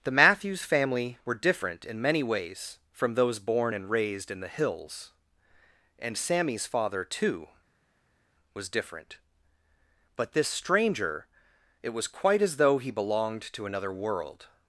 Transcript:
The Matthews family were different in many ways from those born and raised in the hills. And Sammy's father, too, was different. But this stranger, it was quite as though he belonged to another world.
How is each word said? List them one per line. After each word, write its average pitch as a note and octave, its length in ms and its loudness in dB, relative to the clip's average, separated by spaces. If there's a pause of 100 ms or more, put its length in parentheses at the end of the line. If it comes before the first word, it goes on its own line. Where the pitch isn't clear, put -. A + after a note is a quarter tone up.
The C3+ 80 -4
Matthews F#3 520 6
family B2+ 600 0
were A#2+ 100 0
different G2+ 500 0
in A2 160 -8
many D3 220 2
ways G2 560 -4 (140)
from A#2+ 220 -2
those A#2+ 260 2
born A2+ 340 0
and G2 160 -6
raised G#2 420 0
in F#2+ 100 -8
the F#2 80 -8
hills. E2+ 640 -4 (880)
And A2+ 200 -6
Sammy's E3 480 0
father, G2 360 -2
too, F#2+ 440 -2 (1080)
was G2+ 160 -10
different. - 480 -6 (960)
But - 200 -4
this D3+ 140 4
stranger, B2+ 760 0 (560)
it - 80 -4
was A2+ 160 -4
quite G3+ 340 2
as F3 180 2
though C#3 200 6
he B2+ 140 -4
belonged A2 500 -2 (120)
to G#2+ 120 -8
another G2 260 -4
world. F#2+ 580 -4 (180)